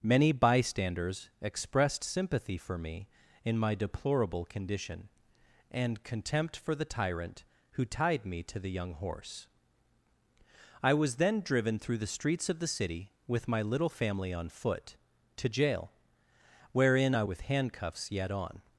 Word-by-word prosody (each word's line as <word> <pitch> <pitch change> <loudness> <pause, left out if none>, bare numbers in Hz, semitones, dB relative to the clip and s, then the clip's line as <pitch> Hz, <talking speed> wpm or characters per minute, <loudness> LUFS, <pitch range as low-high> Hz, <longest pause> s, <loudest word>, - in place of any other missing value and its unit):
Many 130 +7 +8
bystanders 100 - +3
expressed 140 +7 +2
sympathy 145 - -1
for 90 +2 -6
me 85 +3 -8 0.4
in 115 0 +2
my 110 -1 +2
deplorable 105 -4 0
condition, 100 +2 -6 0.6
and 120 -3 -2
contempt 150 +8 -2
for 160 - -2
the 155 0 -2
tyrant 85 - -4 0.3
who 130 - 0
tied 155 0 +1
me 85 -3 -5
to 110 - -8
the 95 0 -6
young 90 -1 -5
horse. 80 - -8 1.4
I 130 +2 +7
was 150 -5 +3
then 200 - +4
driven 120 - +1
through 115 +2 -3
the 110 - -3
streets 165 - 0
of 185 - +1
the 170 0 -3
city 95 - -2 0.2
with 120 0 -1
my 115 -2 +2
little 130 +10 +1
family 100 - -2
on 85 -1 -5
foot, - - -4 0.4
to - - 0
jail, 135 +4 +1 0.8
wherein 130 +1 +6
I 115 - +4
with 95 -3 -6
handcuffs 135 -6 -2
yet 95 -1 -2
on. 100 -3 -5
115 Hz, 145 wpm, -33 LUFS, 95-140 Hz, 1.4 s, Many